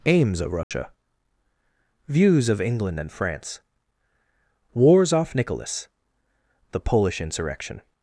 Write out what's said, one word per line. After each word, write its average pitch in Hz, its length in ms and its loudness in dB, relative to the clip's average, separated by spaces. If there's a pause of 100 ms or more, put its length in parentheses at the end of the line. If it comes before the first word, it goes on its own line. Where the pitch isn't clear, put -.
Aims 127 340 2
of 85 140 -4
Russia. - 380 -6 (1160)
Views 156 400 4
of 101 140 0
England 101 360 -2
and 78 140 -8
France. - 480 -6 (1120)
Wars 165 380 6
off 160 240 -2
Nicholas. - 540 -6 (840)
The - 80 -6
Polish 101 400 0
Insurrection. 80 600 -8 (220)